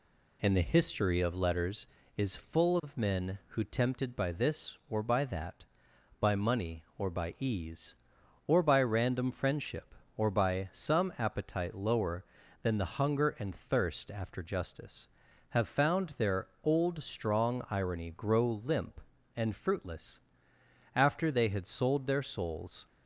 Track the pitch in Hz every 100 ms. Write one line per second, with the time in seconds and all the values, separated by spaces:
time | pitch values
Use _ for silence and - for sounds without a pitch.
0 | _ _ _ _ 101 95 85 170 165 -
1 | 98 87 87 90 90 87 87 104 - _
2 | _ - 101 - - 156 175 175 147 -
3 | 104 95 92 98 _ - 104 - 123 131
4 | 127 120 90 85 131 156 - - _ 110
5 | 113 123 139 87 82 - - _ _ _
6 | _ - 107 101 107 123 82 80 - -
7 | 98 87 85 - 135 101 82 82 - -
8 | _ _ _ _ - 170 151 135 127 110
9 | 123 127 127 - 135 147 - - - -
10 | - - 107 98 95 92 95 - - 160
11 | 190 - 113 - - - 87 98 104 117
12 | 90 87 - - - - 117 107 90 -
13 | 143 143 147 - 101 - - 127 90 -
14 | - 101 95 - 82 92 87 - - -
15 | - _ _ - _ 120 110 - 151 185
16 | 180 - 104 95 - _ 156 160 175 165
17 | - - 110 107 117 123 - 101 92 85
18 | 85 82 107 110 120 107 120 147 - -
19 | - _ _ - 113 101 - 196 90 80
20 | - - _ _ _ _ _ _ - 123
21 | 139 - 160 127 113 101 90 - 127 143
22 | 135 139 135 - 85 80 90 - - _